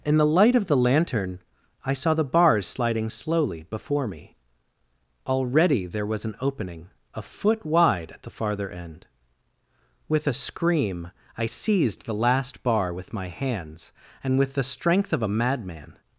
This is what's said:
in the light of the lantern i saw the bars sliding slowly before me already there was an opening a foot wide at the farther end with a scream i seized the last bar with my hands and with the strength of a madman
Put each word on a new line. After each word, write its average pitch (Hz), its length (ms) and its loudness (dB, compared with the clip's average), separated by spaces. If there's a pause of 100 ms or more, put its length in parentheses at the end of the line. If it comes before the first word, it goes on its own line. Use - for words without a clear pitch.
in 151 140 2
the 151 80 4
light 190 300 4
of 233 100 4
the 143 120 4
lantern 123 600 2 (460)
i 131 80 -2
saw 160 220 0
the 156 80 0
bars 135 420 4
sliding 113 460 -2
slowly 113 600 -2
before 139 380 -4
me 82 280 -12 (920)
already 131 600 2
there 104 180 -4
was 107 180 -4
an 110 160 -6
opening 92 500 -6 (260)
a 107 60 -6
foot 220 440 -2
wide 147 480 2
at - 100 -20
the - 60 -12
farther 104 420 -2
end 85 380 -12 (1000)
with 156 200 0
a 135 80 0
scream 104 760 0 (240)
i 117 120 -2
seized 156 600 0
the 113 100 -4
last 123 460 0
bar 101 320 0
with 90 200 -8
my 95 140 -4
hands 87 680 -6 (280)
and 131 160 0
with 131 180 0
the 135 100 0
strength - 480 0
of 123 100 0
a 101 60 0
madman 101 680 -4 (240)